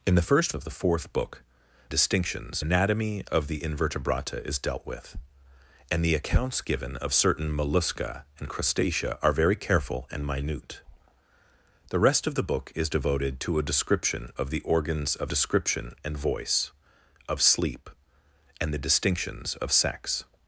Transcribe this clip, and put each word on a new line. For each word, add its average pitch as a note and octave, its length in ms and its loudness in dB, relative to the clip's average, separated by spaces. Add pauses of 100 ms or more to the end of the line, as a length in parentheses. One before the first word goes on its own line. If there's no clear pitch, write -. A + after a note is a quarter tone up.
In F2+ 80 6
the F2+ 80 8
first D#3 320 4
of C#2+ 80 -6
the - 140 -8
fourth E2+ 360 0
book - 300 -4 (500)
distinctions - 680 -2
anatomy G2+ 720 2
of D#2 160 2
the D2+ 140 -4
invertebrata C#2+ 840 -2
is C#2 140 -4
dealt C2+ 260 -4
with, - 320 -10 (720)
and E2 140 0
the E2 120 4
accounts B2 460 2
given C2+ 360 -4
of D2 160 -4
certain D#2 420 2
mollusca D2 680 0 (140)
and - 100 -8
crustacea - 720 -2
are D2+ 80 6
very D#2+ 240 4
careful C#2+ 560 0
and C#2+ 160 -4
minute. C#2+ 540 -4 (1080)
The F2+ 100 2
rest C3+ 260 4
of D3 80 -2
the C3 80 0
book D2 320 -4
is D#2+ 140 0
devoted C#2 520 0
to D#2+ 180 0
a D2 100 0
description - 680 0
of C2+ 140 -2
the E2 100 -2
organs D#2 540 0
of C#2+ 160 -4
description - 720 0
and D2+ 140 -4
voice; C2+ 560 -2 (560)
of D2+ 120 -2
sleep, - 480 0 (720)
and D#2 140 0
the C#2+ 100 -4
distinctions - 720 -2
of - 160 -6
sex. - 540 0 (220)